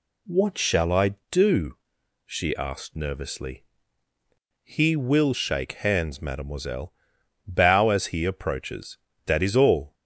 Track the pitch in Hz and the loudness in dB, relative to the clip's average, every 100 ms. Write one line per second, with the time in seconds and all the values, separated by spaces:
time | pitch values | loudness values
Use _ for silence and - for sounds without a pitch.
0 | _ _ 214 175 208 - - 85 85 90 | _ _ -2 0 0 -2 -2 0 2 2
1 | 101 101 _ 175 208 139 73 - _ _ | 2 -2 _ 2 4 2 -2 -10 _ _
2 | _ _ _ - 80 65 67 67 - 78 | _ _ _ -6 -4 -4 -6 -8 -12 -8
3 | 76 69 69 - 67 65 _ _ _ _ | -6 -6 -10 -10 -10 -12 _ _ _ _
4 | _ _ _ _ _ _ _ - 160 156 | _ _ _ _ _ _ _ 0 0 0
5 | 123 147 147 123 - 71 65 - 104 98 | 2 2 4 0 -2 -4 -4 -4 0 0
6 | 80 69 73 67 69 71 69 64 85 _ | -2 -6 -8 -6 -8 -8 -8 -8 -10 _
7 | _ _ _ _ - 90 90 95 110 104 | _ _ _ _ -6 2 6 6 4 2
8 | - 82 85 - - 67 - 50 - - | -2 -2 -4 -2 -6 -6 -8 -12 -14 -20
9 | _ _ - 78 98 110 135 82 69 _ | _ _ -2 0 2 4 4 4 -2 _